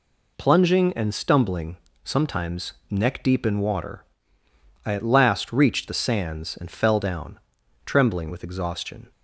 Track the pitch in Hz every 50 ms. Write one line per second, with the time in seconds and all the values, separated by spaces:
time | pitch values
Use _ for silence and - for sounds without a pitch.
0 | _ _ _ _ _ _ _ - - 135 151 180 180 170 180 185 180 180 - -
1 | 110 107 101 - - - 156 139 120 98 92 87 80 82 85 - _ _ _ _
2 | _ - - 135 156 147 - 92 85 85 85 90 - - - _ _ _ 101 98
3 | 107 127 - - - 131 131 123 - 110 101 104 101 104 101 87 - 82 - -
4 | _ _ _ _ _ _ _ _ _ _ _ _ _ - _ _ _ 110 104 101
5 | - 113 123 135 131 117 101 - - - - 131 147 120 - - - - - -
6 | - - 117 104 90 80 80 78 80 - - - - 87 - - - 110 110 104
7 | 101 95 87 80 73 76 - - _ _ _ _ _ _ _ _ _ - - 143
8 | 135 117 95 87 82 76 87 85 - 87 92 95 90 85 87 - - - 101 107
9 | 110 - _ _